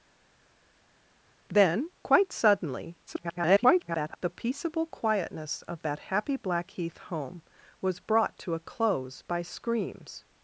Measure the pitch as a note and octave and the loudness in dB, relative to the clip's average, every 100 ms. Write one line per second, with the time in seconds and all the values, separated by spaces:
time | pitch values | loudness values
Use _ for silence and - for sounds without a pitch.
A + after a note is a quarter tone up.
0 | _ _ _ _ _ _ _ _ _ _ | _ _ _ _ _ _ _ _ _ _
1 | _ _ _ _ _ F#3+ F#3 F3 E4 _ | _ _ _ _ _ 4 6 4 -4 _
2 | - C#4 G4 - A3 G3+ D3+ A#2+ B2 - | 2 4 4 2 4 4 0 -4 -8 -14
3 | - - E3+ F3 E3 G3+ B3 F4+ - E3 | -12 -8 -8 -2 4 6 6 4 0 -4
4 | D3+ - E3+ - A#3 C4+ D#4+ D#4+ E4 - | -4 -4 -4 -2 -4 -4 -4 -4 -4 -2
5 | A3 G#3+ - D#3+ D#3 - - E3 D3+ D3 | 0 0 -2 -6 -8 -8 -8 -6 -4 -4
6 | - G3 - C4+ F#3 F3 F3 - E3 - | -2 -2 0 -4 0 -2 -2 -4 -6 -6
7 | - E3 C3+ F3 _ - - _ F#3+ F3 | -6 -6 -4 -10 _ -20 -20 _ -2 -2
8 | - A3 G#3 - - E3 - - A3+ D3+ | 0 2 2 -4 -4 -4 -6 -2 0 0
9 | C3 - - F3 E3+ - A#3 A#3 D3+ - | -4 -12 -6 -4 -4 -8 -2 -2 -2 -6
10 | C#3+ - _ _ | -14 -18 _ _